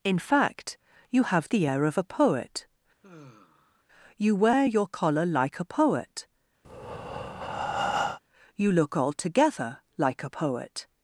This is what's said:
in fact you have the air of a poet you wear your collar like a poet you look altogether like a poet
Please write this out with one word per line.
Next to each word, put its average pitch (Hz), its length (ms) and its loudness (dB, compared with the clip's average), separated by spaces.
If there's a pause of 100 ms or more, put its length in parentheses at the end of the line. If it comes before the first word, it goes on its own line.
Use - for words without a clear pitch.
in 190 140 2
fact - 600 0 (340)
you 247 120 4
have 170 260 0
the 185 180 2
air 139 200 0
of 151 140 0
a 185 60 -2
poet - 640 0 (1500)
you 208 200 2
wear 240 280 4
your 214 240 2
collar 156 380 0
like 139 340 0
a 175 60 -4
poet - 640 0 (2250)
you 202 160 2
look 165 240 2
altogether 151 840 0 (180)
like 139 280 -2
a 139 40 -10
poet - 600 -6 (160)